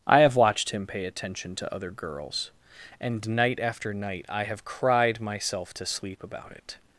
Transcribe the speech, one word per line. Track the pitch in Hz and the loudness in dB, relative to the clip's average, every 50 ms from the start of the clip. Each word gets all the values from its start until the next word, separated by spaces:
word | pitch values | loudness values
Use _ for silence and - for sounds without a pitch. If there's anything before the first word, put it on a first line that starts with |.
| _ | _
I | - 127 143 | 8 8 8
have | 151 143 123 | 8 8 8
watched | 127 117 107 104 - - - | 6 6 6 6 2 -4 -4
him | - 104 98 | -4 -6 -6
pay | - - 101 92 | -6 -6 -6 -6
attention | 92 - - - 98 92 - - 92 90 | -6 -6 -8 -8 -8 -8 -8 -10 -10 -8
to | - 101 - - | -8 -8 -8 -6
other | 98 92 90 | -6 -8 -8
girls, | - - - 82 73 71 73 67 - - - - _ _ _ _ - - - - - _ | -8 -8 -10 -8 -8 -8 -10 -8 -6 -8 -8 -8 _ _ _ _ -20 -20 -20 -20 -12 _
and | - 123 120 110 107 | -6 -4 -4 -4 -2
night | 110 113 117 120 123 127 - | -2 2 4 4 2 2 0
after | 117 117 117 - - 110 101 | -2 -4 -4 -4 -6 -6 -6
night | 101 101 101 95 87 - | -4 -4 -6 -6 -8 -8
I | - - 104 104 | -6 -4 -4 -2
have | 104 110 104 _ | -4 -6 -8 _
cried | - - - - 127 123 120 120 117 113 113 | -14 -6 0 4 4 6 6 6 4 2 0
myself | 110 101 104 101 - - - 95 90 - - | -4 -4 -4 -4 -4 -4 -4 -4 -6 -8 -10
to | - - | -8 -6
sleep | - - - - 98 92 _ - | -6 -6 -6 -6 -8 -8 _ -10
about | 98 - - - - | -10 -10 -12 -12 -14
it. | - - _ - - - _ _ _ | -18 -18 _ -18 -18 -18 _ _ _